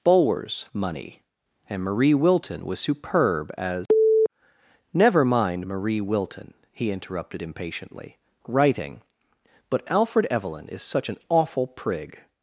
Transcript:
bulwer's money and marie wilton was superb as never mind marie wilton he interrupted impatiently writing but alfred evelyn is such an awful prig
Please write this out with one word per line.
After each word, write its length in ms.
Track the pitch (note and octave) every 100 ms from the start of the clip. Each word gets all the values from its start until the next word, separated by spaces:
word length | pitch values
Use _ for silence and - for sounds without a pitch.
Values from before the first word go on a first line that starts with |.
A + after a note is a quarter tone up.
bulwer's 600 | F3 F#3 C3+ F2+ - - -
money 480 | G#2 F#2+ D2+ - - _ _ _ _ _
and 140 | G2
marie 300 | F#2+ G2+ C#3
wilton 520 | C#3+ E3 F#3 - E2+
was 140 | F2+ F#2
superb 720 | - D3 - F3+ A#2+ D#2+ D2+ -
as 280 | F#2 F2+ F#2 - - A4 A4 _ _ _ _ _ _
never 300 | E3 A3+ F3+
mind 440 | B2+ A#2+ G2 F2
marie 360 | F#2+ G2 G#2 G#2+
wilton 540 | G2 G#2 F#2+ - - _ _
he 180 | _ A2+
interrupted 520 | F#2+ - F2+ D#2+ F2
impatiently 720 | E2+ - E2+ - - - - _ _ _ -
writing 540 | B2+ C#3+ A#2+ D2 A#1+ _ _ _ _ _ _ _
but 140 | - -
alfred 360 | F#3 A3 A3+ -
evelyn 380 | A#2 F#2+ D2+ -
is 140 | G#2
such 260 | - C#3 -
an 100 | G#2 _
awful 380 | E3 D#3+ - B2+
prig 520 | - B2+ E2+ D2 - _ _